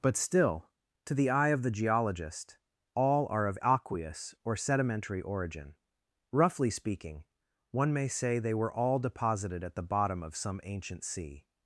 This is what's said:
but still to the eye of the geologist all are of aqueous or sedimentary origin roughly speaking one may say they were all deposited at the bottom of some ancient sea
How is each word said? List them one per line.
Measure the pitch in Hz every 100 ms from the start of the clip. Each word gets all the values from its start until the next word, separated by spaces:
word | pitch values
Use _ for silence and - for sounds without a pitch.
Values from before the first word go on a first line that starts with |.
but | 131 -
still | - 185 139 82 - _ _ _
to | -
the | 139 135
eye | 135 147
of | 147
the | 123
geologist | 104 110 110 110 87 78 - - - _ _ _
all | - 135 143 143
are | 107 104
of | 98
aqueous | 120 131 - 92 80 78 - -
or | 117
sedimentary | 110 - 135 127 107 - 92
origin | 90 101 87 80 71 - _ _ _ _ _
roughly | 131 175 - 123
speaking | - 110 98 82 76 - _ _ _ _
one | 120 147
may | 147 135
say | - 127 120
they | 113
were | 110 110
all | - 123 131
deposited | 123 - 117 107 98 87
at | 87
the | -
bottom | 87 101 101 92
of | 80
some | - 107 95
ancient | 95 101 - 87
sea | - - 76 71 _ _